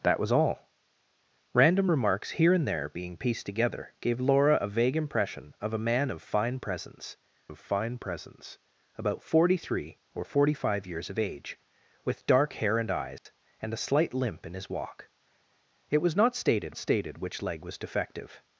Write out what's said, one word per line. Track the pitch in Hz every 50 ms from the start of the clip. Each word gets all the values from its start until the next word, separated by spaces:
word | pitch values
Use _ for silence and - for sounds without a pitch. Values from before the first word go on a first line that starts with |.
| -
That | 90 85 -
was | 104 104
all. | 120 143 156 120 78 - _ _ _ _ _ _ _ _ _ _ _ _ _ _ _ _ _ _ _
Random | 123 131 160 180 196 190 185
remarks | 165 139 113 101 95 101 - -
here | - - 160 170 185
and | 180 151
there, | 110 87 78 71 78
being | _ 90 90 87 90
pieced | - - 123 113 - -
together | - 98 110 113 120 - - - - _ _
gave | - 120 120 123
Laura | 127 131 139 139 143 147 151 -
a | - 104
vague | 101 113 117 131 139
impression | 160 156 147 - 117 101 - - - 65 - - _
of | - 110 110
a | 107
man | 110 117 117 127 143 131
of | 90 80
fine | - - - 104 110 120 127 131
presence | - 110 92 82 - - - - - - - _ _ _ _ _ _
of | - 76 -
fine | - - 101 98 110 117 123 117
presence, | - 101 87 80 - - - - - - - _ _ _ _ _ _ _ _
about | - 101 107 98 - -
forty | - - 160 165 175 190
three | - - - 113 92 76 78 - _ _ _ _
or | 90 90
forty | - - 143 143 147 151
five | - - 113 101 101 -
years | 90 85 80 78 -
of | 95 113
age, | 107 95 78 69 - - - _ _ _ _ _ _ _ _ _ _
with | 127 123 - _
dark | - 131 131 147 147 -
hair | - 117 101 110
and | 117 113 107
eyes, | 92 78 67 65 69 73 _ - _ _ _ _ _ _
and | - 110 110
a | - -
slight | - 143 147 147 - -
limp | 131 127 113 85 85 -
in | 82 90
his | 95 95 -
walk | 92 76 69 - - - - _ _ _ _ _ _ _ _ _ _ _ _ _ _ _ _ _
it | 151 151
was | 175 175 151
not | 185 220 247 -
stated | - - 151 120 104 87 78 -
stated | - - - 127 104 90 80 73 80
which | 90 90 - -
leg | 104 95 85 78 85
was | 90 -
defective. | - - - - 104 87 - _ - 87 - - - _ _ _